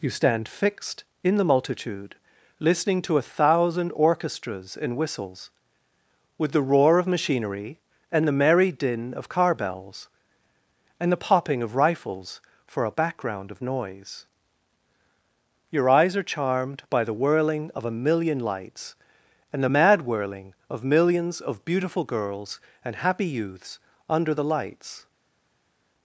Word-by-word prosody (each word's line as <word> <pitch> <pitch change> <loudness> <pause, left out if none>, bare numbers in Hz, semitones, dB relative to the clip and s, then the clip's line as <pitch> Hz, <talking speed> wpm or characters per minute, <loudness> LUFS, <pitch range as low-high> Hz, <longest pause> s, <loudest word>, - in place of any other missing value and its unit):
You 140 - -1
stand 115 -2 +1
fixed 205 0 -3 0.2
in 185 +3 +3
the 200 - +3
multitude 120 - -1 0.4
listening 180 +3 +1
to 155 -5 +2
a 130 - -9
thousand 170 +3 +3
orchestras 120 - -1
and 120 - -4
whistles, 100 -12 -6 0.9
with 155 -3 -1
the 155 - +3
roar 140 +4 +6
of 180 0 +1
machinery 120 - -2 0.3
and 160 -2 +3
the - - +3
merry 165 +7 +5
din 125 -5 -4
of - - -10
car 180 -1 +3
bells, 95 -3 -8 0.9
and 175 +1 +1
the 180 - +3
popping 165 - +2
of 115 0 -5
rifles 135 - 0 0.3
for - - -3
a 110 - -2
background 120 -10 -4
of 105 - -15
noise. 105 -7 -7 1.5
Your 135 -5 +2
eyes 165 +9 +6
are 200 - +1
charmed 135 -3 -3
by 120 -3 +2
the 115 - -4
whirling 155 +5 +1
of - - -8
a 120 - -3
million 155 +5 0
lights 95 -6 -7 0.6
and 140 -2 -2
the 130 - +3
mad 165 +8 +6
whirling 100 -5 -5 0.2
of 115 - -8
millions 170 +4 +3
of 100 - -7
beautiful 180 0 -2
girls 100 -3 -6 0.3
and - - -7
happy 185 +2 0
youths 105 - -8 0.3
under 155 -1 +1
the 150 -1 -2
lights. 155 0 -5
145 Hz, 140 wpm, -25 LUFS, 115-165 Hz, 1.5 s, roar